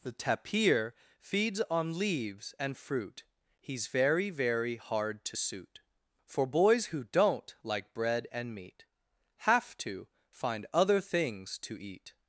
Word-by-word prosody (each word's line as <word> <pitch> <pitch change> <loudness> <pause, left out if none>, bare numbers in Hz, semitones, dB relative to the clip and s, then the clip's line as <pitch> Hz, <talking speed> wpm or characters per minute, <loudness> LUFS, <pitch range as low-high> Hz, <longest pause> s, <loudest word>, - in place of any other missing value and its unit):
The - - -8
tapir 190 - +2 0.2
feeds 210 +2 0
on 165 0 0
leaves 125 - -2
and 135 -2 -3
fruit - - -6 0.3
He's 125 -6 -5
very, 155 +10 +3
very 120 -5 0
hard 110 -1 -3
to - - -4
suit, - - -4 0.4
For 135 - 0
boys 205 - +5
who 150 -6 -5
don't 105 - +3
like 105 -1 -4
bread 115 +1 0
and 120 -2 -6
meat 90 -2 -16 0.5
Have - - +3
to - - -7 0.2
find 115 -4 -4
other 195 +4 +5
things 150 - -2
to - - -8
eat. 100 -2 -14
130 Hz, 135 wpm, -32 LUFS, 110-175 Hz, 0.5 s, boys